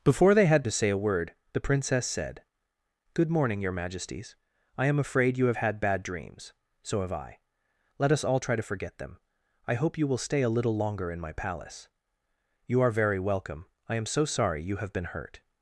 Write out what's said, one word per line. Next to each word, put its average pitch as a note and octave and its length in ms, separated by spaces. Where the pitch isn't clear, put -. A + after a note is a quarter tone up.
Before F3+ 300
they G#3 140
had D3+ 180
to A2+ 80
say G#2 180
a G2 80
word F#2+ 380
the - 80
Princess C3+ 480
said: C2+ 360
'Good E3 160
morning, B2+ 320
Your F#2 120
Majesties. F2+ 640
I B2+ 100
am D3 140
afraid B2+ 360
you B2+ 100
have A#2+ 100
had G#2+ 260
bad G2 220
dreams. D#2+ 500
So G#2 180
have F2+ 120
I. C#2 260
Let C#3 140
us D3+ 120
all C3 160
try B2 160
to G#2+ 140
forget F2 300
them. - 200
I A#2+ 80
hope D#3 220
you D#3 100
will C3 120
stay C#3+ 240
a A2+ 120
little A#2 220
longer G#2 340
in E2+ 100
my D#2+ 120
palace. - 560
You B2 140
are B2 100
very G#2+ 280
welcome. F#2 460
I A2+ 60
am A2+ 100
so D3+ 200
sorry F#2 360
you F#2+ 160
have G2 160
been F2+ 120
hurt.' - 360